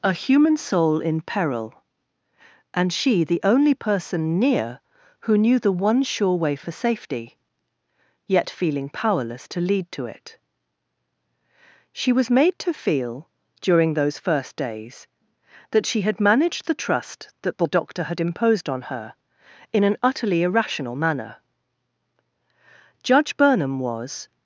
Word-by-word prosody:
A 195 Hz, -1 st, +3 dB
human 290 Hz, -, +4 dB
soul 165 Hz, -, +1 dB
in 160 Hz, 0 st, -2 dB
peril, 140 Hz, -, -4 dB, 0.9 s
and 180 Hz, 0 st, +1 dB
she 200 Hz, -2 st, +2 dB
the 170 Hz, +2 st, -1 dB
only 275 Hz, +8 st, +5 dB
person 175 Hz, -6 st, -2 dB
near 140 Hz, -, 0 dB, 0.4 s
who 215 Hz, -2 st, +4 dB
knew 235 Hz, +4 st, +4 dB
the 205 Hz, -4 st, +2 dB
one 210 Hz, +7 st, +2 dB
sure 200 Hz, -8 st, 0 dB
way 155 Hz, -4 st, 0 dB
for 150 Hz, +4 st, -10 dB
safety, 190 Hz, -, -4 dB, 0.9 s
yet 190 Hz, -2 st, +2 dB
feeling 145 Hz, -6 st, -3 dB
powerless 140 Hz, -, -3 dB
to 175 Hz, -, -4 dB
lead 185 Hz, -1 st, -1 dB
to -, -, -7 dB
it. -, -, -16 dB, 1.5 s
She 255 Hz, -, 0 dB
was 250 Hz, -1 st, +1 dB
made 285 Hz, +9 st, +4 dB
to 345 Hz, -, -2 dB
feel, 130 Hz, -, -3 dB, 0.3 s
during 165 Hz, -3 st, +3 dB
those 145 Hz, -1 st, 0 dB
first 150 Hz, -7 st, -2 dB
days, 115 Hz, -3 st, -8 dB, 0.6 s
that 435 Hz, -, +2 dB
she 220 Hz, -, 0 dB
had 215 Hz, +3 st, -1 dB
managed 230 Hz, +12 st, +3 dB
the 325 Hz, -2 st, -2 dB
trust -, -, -4 dB
that -, -, -4 dB
the -, -, +2 dB
doctor -, -, -2 dB
had 170 Hz, -, -6 dB
imposed 180 Hz, +4 st, +1 dB
on 130 Hz, -2 st, -4 dB
her 120 Hz, -4 st, -9 dB, 0.6 s
in 210 Hz, -2 st, +3 dB
an 200 Hz, +1 st, +2 dB
utterly 230 Hz, -9 st, +1 dB
irrational 175 Hz, -, 0 dB
manner. 155 Hz, -1 st, -2 dB, 1.7 s
Judge 280 Hz, +4 st, +3 dB
Burnham 230 Hz, -, +4 dB
was 120 Hz, -1 st, -6 dB
180 Hz, 135 wpm, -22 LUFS, 145-230 Hz, 1.7 s, only